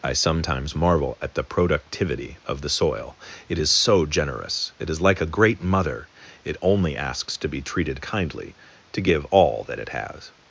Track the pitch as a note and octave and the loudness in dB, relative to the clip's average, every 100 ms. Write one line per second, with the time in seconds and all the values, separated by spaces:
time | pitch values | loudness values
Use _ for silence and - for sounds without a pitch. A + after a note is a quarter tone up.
0 | C2+ C2+ E2+ D#2+ E2 C2+ C#2+ D2+ E2+ E2 | -2 0 2 0 0 -2 -4 0 2 4
1 | C2+ A#1+ C#2+ - C#2+ - F2+ D2+ - - | 0 -4 -6 -6 -2 0 2 0 -2 -4
2 | F#2 C#2+ C#2 - - C#2 D2 - D#2+ A1 | -2 -2 -8 -12 -8 -6 -4 0 0 0
3 | - - - - - E2+ D#2 - - G2 | -8 -14 -18 -18 -6 -2 2 2 4 4
4 | D2+ D#2+ D2 A#1 G1+ - - _ - D#2 | 4 0 -2 -4 -6 -6 -6 _ -6 2
5 | F#2+ F#2+ E2 E2 A2 A2 F2+ F#2+ D#2+ A#1+ | 2 4 0 4 4 4 2 2 2 -4
6 | - - - - D2 D2+ F#2 G2+ E2+ C#2 | -12 -20 -20 -12 -10 0 2 4 2 -2
7 | C#2 B1+ - - D2+ C#2+ C#2 - D2 C2+ | -6 -6 -8 -6 -6 -6 -4 -4 -2 -4
8 | - G#2+ E2+ - - - - - _ - | -6 -4 -4 -6 -12 -16 -20 -20 _ -2
9 | F#2+ D#2 C#2+ G2 D#2+ A1 - A1+ - A#1 | 2 0 4 6 6 2 -6 -8 -6 -8
10 | - - - _ _ | -8 -12 -18 _ _